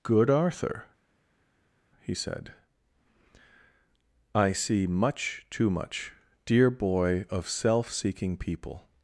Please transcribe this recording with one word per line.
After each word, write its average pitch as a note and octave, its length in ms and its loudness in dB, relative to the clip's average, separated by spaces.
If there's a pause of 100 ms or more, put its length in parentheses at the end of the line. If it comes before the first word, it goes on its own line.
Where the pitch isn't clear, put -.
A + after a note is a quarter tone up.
"Good A2+ 280 4
Arthur!" - 540 0 (1160)
he - 120 -6
said. - 380 -8 (1800)
"I G2+ 180 4
see G2 340 0
much F#2+ 640 -2
too A2 200 0
much, - 420 -6 (320)
dear B2 260 6
boy F#2 600 0
of F2+ 180 -6
self A#2 420 0
seeking F#2 460 -4
people. - 500 -8 (180)